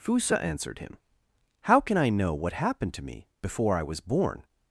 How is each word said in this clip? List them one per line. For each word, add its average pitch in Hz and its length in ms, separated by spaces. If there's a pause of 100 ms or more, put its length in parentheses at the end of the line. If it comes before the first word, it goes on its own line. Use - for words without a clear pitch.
Fusa 233 340
answered - 380
him: - 180 (720)
"How 240 100
can 226 160
I 151 140
know 98 240
what 80 200
happened 160 420
to 73 80
me 64 240 (160)
before 98 340
I 82 60
was 80 160
born - 480 (240)